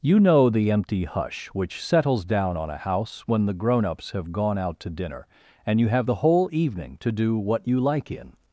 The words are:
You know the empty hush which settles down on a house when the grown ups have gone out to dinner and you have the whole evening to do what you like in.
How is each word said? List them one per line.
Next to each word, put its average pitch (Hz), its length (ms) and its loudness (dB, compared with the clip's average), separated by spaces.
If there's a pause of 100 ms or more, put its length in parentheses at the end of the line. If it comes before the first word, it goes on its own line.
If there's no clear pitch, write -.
You 180 160 4
know 156 300 8
the 107 220 2
empty 101 320 0
hush - 500 -6
which 95 300 -6
settles 139 420 0
down 95 320 0
on 80 140 -6
a 73 60 -8
house 95 500 -4
when 110 180 2
the 101 80 -2
grown 110 320 0
ups - 260 -6
have 85 200 -6
gone 104 260 -2
out 90 220 -4
to - 100 -10
dinner 80 380 -8 (360)
and 107 160 0
you 117 100 2
have 120 180 0
the 120 100 0
whole 170 380 2
evening 98 480 -4
to 117 100 0
do 113 260 0
what 107 300 -2
you 127 140 0
like 143 280 0
in. 123 220 -10 (220)